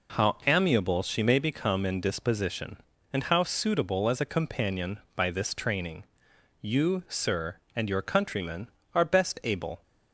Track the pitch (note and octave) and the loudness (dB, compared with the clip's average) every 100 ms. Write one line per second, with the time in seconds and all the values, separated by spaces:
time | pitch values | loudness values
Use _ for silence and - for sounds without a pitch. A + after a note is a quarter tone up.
0 | _ - G#2+ - - E3 F#3+ A#2 F#2 F2 | _ 2 2 4 2 4 4 4 4 0
1 | - - A2 C3+ D#3 - A2+ F#2+ F#2+ F#2 | 0 0 4 4 2 -2 0 0 0 0
2 | G2 - - A2 F#2+ - F#2 - _ _ | -2 -2 -2 0 -2 -4 -10 -14 _ _
3 | _ C3+ - E3+ F3+ - G#3+ G3 G2 F#2+ | _ -6 2 2 2 -2 0 0 0 0
4 | G#2+ B2+ - - D#3+ - G#2 F#2 F2+ G#2 | 0 0 -2 -2 -2 -2 -2 -2 -4 -6
5 | _ - F2+ F2+ F#2+ - A#2+ G2 F2 D#2+ | _ -2 -2 0 -4 -4 -4 -2 -6 -10
6 | - _ _ _ _ _ G#2 B2+ D#3+ F#3 | -18 _ _ _ _ _ -2 0 2 -2
7 | - - - F2+ D#2+ - _ - G#2+ F#2+ | -6 -4 -2 0 -2 -10 _ -4 0 -2
8 | - G3 G3+ G2+ E2+ E2+ A#2 _ _ F3 | 2 0 0 -4 -6 -8 -10 _ _ 0
9 | E3+ F#3 F#3 - B2 F#2+ E2 D#2 _ _ | 4 2 2 -4 -2 -2 -4 -8 _ _
10 | _ | _